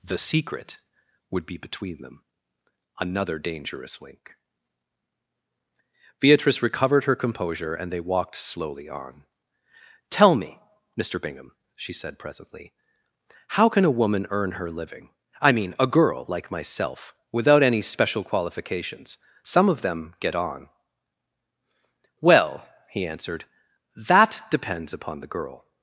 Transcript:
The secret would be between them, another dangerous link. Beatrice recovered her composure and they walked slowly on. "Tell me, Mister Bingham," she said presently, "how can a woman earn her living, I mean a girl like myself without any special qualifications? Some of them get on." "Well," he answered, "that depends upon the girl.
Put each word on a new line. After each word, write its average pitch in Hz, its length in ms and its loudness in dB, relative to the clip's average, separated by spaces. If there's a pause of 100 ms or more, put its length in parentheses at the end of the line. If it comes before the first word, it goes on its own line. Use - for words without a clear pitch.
The 92 140 -4
secret - 600 -4 (500)
would 87 160 -4
be 87 120 -12
between 85 440 -12
them, 64 220 -20 (760)
another 90 380 -4
dangerous 76 640 -10
link. 69 300 -20 (1900)
Beatrice 143 440 6
recovered 131 400 2
her 131 120 2
composure 85 600 -4
and 85 180 -6
they 87 60 -4
walked 87 360 -2
slowly 73 540 -8
on. 69 360 -14 (840)
"Tell 196 260 8
me, 87 240 -4 (360)
Mister 101 240 -4
Bingham," 67 360 -10 (200)
she - 180 -12
said 73 260 -10
presently, - 540 -16 (760)
"how 226 200 4
can 196 160 4
a 135 120 4
woman 104 320 2
earn 98 240 -2
her 87 180 -6
living, 82 380 -10 (300)
I 143 120 6
mean 101 280 0
a 131 80 2
girl 123 440 2
like 87 220 -6
myself 80 600 -6 (200)
without 143 300 6
any 117 200 2
special - 400 -2
qualifications? - 960 -6 (260)
Some 196 260 4
of 143 140 0
them 82 380 -4
get 85 140 -2
on." 78 340 -6 (1500)
"Well," 101 480 6 (220)
he 95 160 -4
answered, 80 380 -8 (520)
"that 185 520 4
depends 85 440 -4
upon - 260 -10
the 71 140 -14
girl. 69 340 -10 (160)